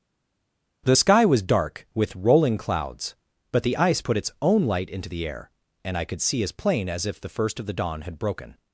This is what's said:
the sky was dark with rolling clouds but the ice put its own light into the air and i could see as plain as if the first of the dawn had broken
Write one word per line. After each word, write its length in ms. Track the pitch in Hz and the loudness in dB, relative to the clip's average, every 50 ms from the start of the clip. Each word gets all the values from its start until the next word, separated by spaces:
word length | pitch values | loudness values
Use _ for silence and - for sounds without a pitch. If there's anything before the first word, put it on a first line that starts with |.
| _ _ _ _ _ _ _ _ _ _ _ _ _ _ _ _ - | _ _ _ _ _ _ _ _ _ _ _ _ _ _ _ _ 2
the 120 | 135 131 | 4 4
sky 300 | - - - 196 226 240 | 4 6 6 6 6 6
was 180 | 190 143 110 | 6 4 2
dark 440 | 95 90 120 98 78 73 _ - - _ _ | 2 2 2 2 2 -2 _ -14 -20 _ _
with 220 | 110 107 - - | 0 0 0 -2
rolling 400 | 95 92 113 135 165 160 127 110 | -2 4 4 6 6 4 2 0
clouds 580 | 104 - - 95 80 73 67 62 - - - - _ _ _ _ _ _ _ | -2 -2 -4 -4 -2 -4 -6 -10 -12 -12 -14 -14 _ _ _ _ _ _ _
but 100 | - 123 | -4 0
the 140 | - 123 120 | 0 0 0
ice 240 | - 165 185 151 - | 2 2 0 0 0
put 180 | - - 113 | -2 -2 -2
its 160 | 104 - - _ _ | -2 -2 -6 _ _
own 240 | 139 165 214 220 165 | 2 2 2 4 2
light 240 | 113 95 90 95 - | 2 0 -2 -2 -4
into 220 | 87 95 90 82 | -8 -10 -8 -8
the 160 | 87 85 82 | -6 -6 -6
air 240 | 78 69 57 - _ _ _ _ _ _ _ _ | -6 -6 -10 -14 _ _ _ _ _ _ _ _
and 140 | 92 92 85 | -4 -4 -4
i 80 | 82 | -4
could 160 | - 95 82 | -4 -6 -4
see 200 | - - - 127 | -4 -2 -2 -2
as 100 | 101 87 | -2 -4
plain 360 | - - - 208 175 120 92 90 | -6 -2 0 0 0 0 -2 -4
as 160 | 87 87 87 | -4 -4 -4
if 160 | 104 92 - | -6 -6 -6
the 80 | - 95 | -12 -10
first 320 | - - 110 107 - - | -4 -2 -2 -2 -2 -6
of 60 | 110 | -8
the 80 | 98 92 | -6 -4
dawn 260 | 85 98 85 80 78 | -4 -4 -4 -4 -6
had 160 | 76 80 82 - | -8 -10 -8 -4
broken 380 | 107 104 95 - 67 58 - _ _ _ | -4 -4 -4 -6 -12 -16 -18 _ _ _